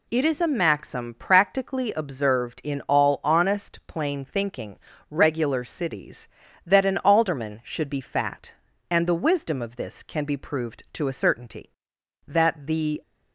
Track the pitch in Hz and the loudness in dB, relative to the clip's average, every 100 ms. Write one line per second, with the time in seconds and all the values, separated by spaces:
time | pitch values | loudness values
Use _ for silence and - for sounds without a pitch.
0 | _ 240 294 311 339 247 170 147 - 127 | _ 0 0 0 0 2 2 2 -2 -6
1 | 120 113 - 196 - - - 262 247 - | -6 -10 4 4 4 -4 -4 -4 -2 -4
2 | 143 131 139 127 120 - 147 143 - 143 | -6 0 2 2 0 -6 -6 -4 2 4
3 | 143 143 143 165 185 202 - - - 165 | 4 2 2 2 2 -2 -6 -12 -10 -4
4 | 147 143 135 196 202 - 107 - - - | -4 -4 -4 -4 -4 -6 -12 -14 -20 -20
5 | _ 156 160 160 147 127 123 - 170 101 | _ 2 2 4 0 0 -2 -4 -4 -6
6 | 62 - - _ - - - 196 196 190 | -10 -10 -10 _ -20 -20 2 2 4 2
7 | 196 208 208 143 110 107 - - 143 139 | 4 4 4 -2 -4 -8 -8 -4 -2 -4
8 | - 131 110 - - _ _ _ _ 170 | -4 -4 -4 -8 -16 _ _ _ _ 0
9 | 170 170 254 359 - 135 117 120 104 - | 2 2 2 2 0 -4 -4 -6 -6 -6
10 | - 156 143 143 - 139 120 - - - | -4 -6 -4 -6 -4 -4 -4 -8 -12 -4
11 | 139 127 190 - 120 - - _ _ _ | -2 2 0 0 -6 -12 -14 _ _ _
12 | _ _ - 151 165 156 143 160 156 151 | _ _ -2 2 2 0 -4 -2 0 -2
13 | _ _ _ | _ _ _